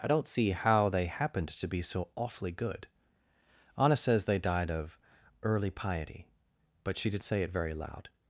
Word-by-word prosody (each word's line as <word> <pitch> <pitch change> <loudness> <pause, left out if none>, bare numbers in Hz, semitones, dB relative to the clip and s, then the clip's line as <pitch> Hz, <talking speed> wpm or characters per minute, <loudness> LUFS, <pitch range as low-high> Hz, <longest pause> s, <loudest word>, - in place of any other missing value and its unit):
I - - -1
don't 150 0 +3
see 110 -5 +3
how 105 +2 +5
they 95 -2 +1
happened 95 - -2
to 80 - -4
be 90 -2 -3
so 90 0 0
awfully 115 -6 -5
good. 85 - -6 0.9
Anna 145 +2 +6
says 115 -6 +4
they 100 -2 +2
died 90 -1 0
of 80 0 -6 0.5
"early 110 -2 +1
piety," 90 -6 -6 0.6
but - - -3
she 110 - 0
did 105 - -3
say 105 -3 +1
it 90 - -3
very 85 -4 -2
loud. 80 0 -10
95 Hz, 180 wpm, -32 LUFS, 90-110 Hz, 0.9 s, Anna